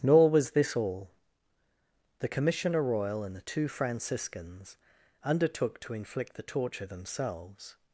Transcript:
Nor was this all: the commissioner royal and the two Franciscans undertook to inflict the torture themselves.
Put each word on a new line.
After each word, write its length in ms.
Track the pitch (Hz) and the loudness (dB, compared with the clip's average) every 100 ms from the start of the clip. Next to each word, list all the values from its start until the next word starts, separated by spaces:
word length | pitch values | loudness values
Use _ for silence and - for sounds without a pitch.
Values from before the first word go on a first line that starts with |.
Nor 280 | 131 160 160 | 8 8 10
was 200 | 156 135 | 6 4
this 240 | 147 143 | 2 2
all: 360 | 127 104 92 98 _ _ _ _ _ _ _ _ _ _ _ | 0 -2 -4 -12 _ _ _ _ _ _ _ _ _ _ _
the 60 | 127 | -4
commissioner 560 | - 151 165 180 165 | 0 0 0 0 0
royal 400 | 135 110 101 107 | 0 0 0 -4
and 140 | 98 92 | -6 -10
the 60 | |
two 260 | - - 151 | -6 -4 -4
Franciscans 1080 | - 127 117 - 127 - 92 85 92 95 - _ _ _ _ | -2 -2 -2 -4 -6 -6 -10 -12 -16 -18 -20 _ _ _ _
undertook 540 | 135 165 165 - 120 - | -2 0 0 0 -4 -4
to 100 | - | -10
inflict 440 | 110 101 131 120 - | -10 -8 -8 -8 -10
the 120 | - | -6
torture 380 | 143 123 - 95 | -4 -4 -6 -12
themselves. 920 | 92 90 - 127 85 90 98 - - _ | -12 -10 -6 -6 -6 -14 -18 -20 -20 _